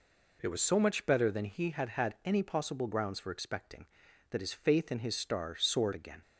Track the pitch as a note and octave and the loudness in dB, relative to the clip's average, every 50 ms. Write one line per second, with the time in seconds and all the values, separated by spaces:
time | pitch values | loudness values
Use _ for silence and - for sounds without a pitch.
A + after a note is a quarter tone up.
0 | _ _ _ _ _ _ _ _ - F#2 E2+ F2 - - F3 G#3 G#3 G#3 - - | _ _ _ _ _ _ _ _ -6 -4 0 0 2 4 4 4 4 4 2 0
1 | - - C#3 B2 A#2+ A2 G2 G#2 G#2 G#2 - - F3 E3+ D3+ - C3+ A#2 - - | 2 2 4 6 4 2 2 0 -4 -4 -4 -4 -4 -4 -2 -4 -6 -4 -2 -2
2 | B2 A2 - _ _ F3+ G3+ G3+ F#3+ - - D#3 D3 - D3+ C3 C3 A2 G#2+ A2 | -2 -2 -2 _ _ 2 2 2 2 2 -2 -2 -2 -2 -4 -2 -2 0 0 0
3 | G#2+ G2 G2 - - F#2+ F2 - - - - F#2 _ _ - - - _ _ - | 0 0 -4 -6 -6 -8 -8 -8 -6 -6 -6 -8 _ _ -18 -18 -18 _ _ -20
4 | - - - _ _ _ - - F#2+ F#2+ - - _ D3+ D3+ D#3+ E3 - B2+ A2+ | -20 -20 -20 _ _ _ -6 -4 -4 -6 -10 0 _ 4 4 4 2 -2 -4 -4
5 | A#2 A#2 - - - _ A#2 F#2 E2 E2 E2+ - - - - C3 A2+ G2+ F#2+ E2 | -2 -4 -4 -6 -4 _ -2 -2 -2 -6 -4 -4 -2 0 2 2 2 0 0 -4
6 | D2 C#2+ D2+ E2 _ _ _ | -10 -14 -18 -18 _ _ _